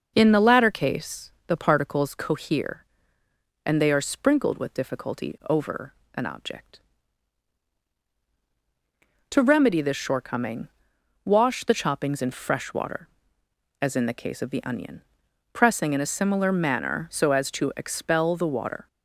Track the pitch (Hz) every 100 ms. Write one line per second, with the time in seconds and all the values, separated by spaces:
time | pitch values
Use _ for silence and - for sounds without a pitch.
0 | _ - 220 208 220 247 226 - 143 -
1 | - - - _ - 165 - 147 147 147
2 | 139 - - 151 - 143 - - _ _
3 | _ _ _ _ _ _ - 156 151 143
4 | - - 277 294 107 - 127 - 131 127
5 | - - - - - 156 - - 139 _
6 | _ - 110 64 - - _ - _ _
7 | _ _ _ _ _ _ _ _ _ _
8 | _ _ _ _ _ _ _ _ _ _
9 | _ _ _ - 247 302 262 170 143 139
10 | - 135 - 120 120 113 - _ _ _
11 | _ _ - 208 247 - - 233 160 139
12 | 143 143 127 - - 135 - - - -
13 | - _ _ _ _ _ _ _ 139 131
14 | 117 - - 117 127 135 - 113 - -
15 | _ _ _ _ _ - 233 - 151 139
16 | 147 - 202 196 190 190 156 120 69 71
17 | 165 - 156 135 139 - 139 - - -
18 | - 160 165 170 170 127 - - - _